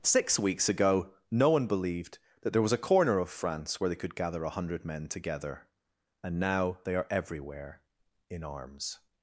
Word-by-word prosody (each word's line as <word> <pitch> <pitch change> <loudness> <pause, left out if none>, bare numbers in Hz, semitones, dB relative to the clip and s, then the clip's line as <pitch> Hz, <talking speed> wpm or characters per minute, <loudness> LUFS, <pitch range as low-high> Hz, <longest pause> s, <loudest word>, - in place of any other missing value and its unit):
Six 255 - +6
weeks 95 -3 +2
ago, 95 -2 +3 0.2
no 130 +7 +5
one 145 -7 +4
believed 90 -4 -3 0.2
that - - -3
there 110 - +5
was 110 +2 +3
a - - +4
corner 180 - +5
of 90 - -2
France 80 -3 -4
where 95 - +1
they 85 - -2
could 90 -1 -8
gather 85 -2 -3
a 80 - -2
hundred 85 -2 -5
men 80 -2 -7
together, - - -7 0.5
and 85 -2 -4
now 95 -1 +1
they 90 - -2
are 90 - -1
everywhere 70 -6 -6 0.5
in 85 -2 -9
arms." 70 -1 -8
90 Hz, 180 wpm, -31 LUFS, 80-100 Hz, 0.5 s, Six